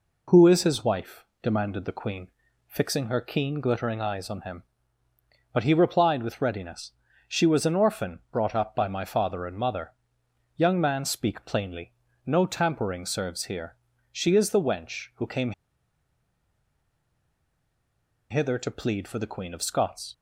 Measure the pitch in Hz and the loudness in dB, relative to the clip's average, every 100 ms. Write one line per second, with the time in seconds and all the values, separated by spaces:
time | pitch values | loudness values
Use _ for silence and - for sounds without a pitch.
0 | _ _ - 175 170 175 170 139 120 92 | _ _ 6 10 10 8 2 0 0 -2
1 | - - _ _ 120 107 104 101 95 - | -6 -20 _ _ -2 0 -2 -4 -6 -6
2 | 113 95 92 _ _ _ _ - - 151 | -8 -8 -12 _ _ _ _ -4 -2 -2
3 | 117 123 - 156 139 147 127 117 120 110 | -2 -4 -2 -4 -2 -2 0 0 -2 -4
4 | 107 98 - 104 92 90 _ _ _ _ | -4 -6 -8 -10 -10 -14 _ _ _ _
5 | _ _ _ _ _ 123 113 160 175 - | _ _ _ _ _ -2 2 4 4 4
6 | 170 139 113 - 127 107 87 - - _ | 4 2 -4 -2 -2 -2 -10 -14 -18 _
7 | _ _ _ - 165 156 160 175 214 - | _ _ _ 2 4 4 2 4 2 2
8 | 95 85 _ 120 107 113 107 - 101 98 | -8 -8 _ -2 0 0 -2 -2 -2 -4
9 | 92 120 95 90 87 92 123 95 80 _ | -4 -2 -2 -2 -8 -4 -4 -4 -10 _
10 | _ _ _ _ _ - 170 185 147 139 | _ _ _ _ _ 0 2 4 0 0
11 | 135 - 110 - - 110 98 85 85 _ | -4 -2 -2 -2 -4 -4 -4 -10 -14 _
12 | _ _ - 160 185 - 170 131 104 90 | _ _ 0 2 2 0 -2 0 -4 -4
13 | 90 - 92 85 - 90 82 _ _ _ | -6 -6 -6 -6 -6 -6 -8 _ _ _
14 | _ - 175 196 202 208 135 92 82 - | _ -2 2 4 4 2 0 -2 -6 -14
15 | - _ 113 - 123 101 _ _ _ _ | -14 _ -6 -2 -4 -6 _ _ _ _
16 | _ _ _ _ _ _ _ _ _ _ | _ _ _ _ _ _ _ _ _ _
17 | _ _ _ _ _ _ _ _ _ _ | _ _ _ _ _ _ _ _ _ _
18 | _ _ _ 135 135 123 - - 123 101 | _ _ _ -2 0 -2 -4 -4 -2 -2
19 | 95 113 107 - 92 85 - - 113 - | -4 -6 -6 -8 -10 -8 -4 0 -2 -4
20 | - - | -16 -16